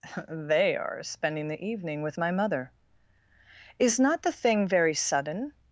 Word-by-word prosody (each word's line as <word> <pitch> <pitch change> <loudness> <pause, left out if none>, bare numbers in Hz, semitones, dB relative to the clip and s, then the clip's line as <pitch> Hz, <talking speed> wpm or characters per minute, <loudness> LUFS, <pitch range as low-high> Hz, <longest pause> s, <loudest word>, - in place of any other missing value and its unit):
"They 155 -1 +2
are - - -6
spending 155 -1 -3
the 155 +3 -7
evening 180 -8 -5
with 155 +2 -5
my 170 0 0
mother." 180 -10 -1 1.1
"Is 245 -1 +4
not 285 +6 +4
the 350 - +1
thing 220 -8 +2
very 170 -4 +4
sudden?" 155 - -1
170 Hz, 145 wpm, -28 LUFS, 155-225 Hz, 1.1 s, Is